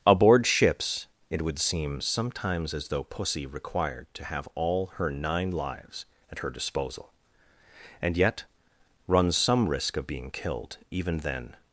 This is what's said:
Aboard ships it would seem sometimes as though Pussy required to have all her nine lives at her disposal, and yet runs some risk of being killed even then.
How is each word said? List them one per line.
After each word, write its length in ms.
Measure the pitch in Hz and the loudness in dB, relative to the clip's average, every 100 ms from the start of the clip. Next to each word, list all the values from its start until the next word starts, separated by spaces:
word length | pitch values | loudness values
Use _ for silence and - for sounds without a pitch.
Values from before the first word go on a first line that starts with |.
Aboard 420 | - 95 104 123 117 | 8 8 10 8 6
ships 600 | - 101 - - - - _ _ | 4 4 2 -6 -8 -10 _ _
it 120 | 82 | -4
would 160 | 80 69 | -2 -2
seem 420 | - 85 73 71 | -4 -2 -4 -4
sometimes 720 | - - 117 - 98 87 80 | -4 -2 -4 -4 -4 -2 -4
as 140 | 76 - | -6 -4
though 160 | 71 | -6
Pussy 420 | 69 - 98 80 | -6 -6 -4 -4
required 640 | 67 69 - 92 78 64 - | -6 -10 -6 -2 -2 -4 -14
to 100 | - | -14
have 220 | 78 76 73 | -8 -8 -8
all 360 | - 82 92 92 | -4 -2 0 -4
her 160 | - 85 | -4 -4
nine 400 | 71 76 85 92 | -2 -2 -2 -2
lives 540 | 85 69 64 - - - _ _ | -4 -4 -8 -14 -18 -18 _ _
at 80 | - | -8
her 100 | 67 | -8
disposal, 640 | 62 - 76 67 - - _ _ _ _ _ _ - - - | -6 -6 -4 -6 -8 -18 _ _ _ _ _ _ -20 -20 -4
and 160 | 87 85 | -2 2
yet 280 | 92 - - _ _ _ _ _ - | 2 2 -18 _ _ _ _ _ 2
runs 300 | 90 90 82 | 4 4 2
some 300 | - 123 98 | 2 2 2
risk 300 | 69 - - | 0 -2 -6
of 100 | 71 | -6
being 240 | 69 73 | -8 -8
killed 460 | - 90 60 - - - | -8 -6 -6 -8 -16 -6
even 300 | 90 87 82 | -4 -2 -2
then. 360 | 73 65 58 - _ | -2 -6 -10 -18 _